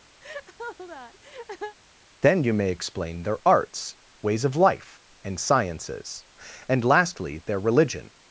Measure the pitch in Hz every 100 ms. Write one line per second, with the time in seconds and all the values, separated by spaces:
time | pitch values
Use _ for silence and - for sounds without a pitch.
0 | _ _ 587 587 453 - 466 - 370 294
1 | 240 _ - 554 466 392 415 - _ _
2 | _ _ 139 185 123 107 98 87 - -
3 | 82 85 90 107 175 143 - - - -
4 | _ _ 104 110 135 143 190 71 - -
5 | _ _ 98 92 - 135 95 80 - 64
6 | - - _ _ - - - 131 117 156
7 | 170 - 80 73 - 101 107 123 156 73
8 | 55 _ _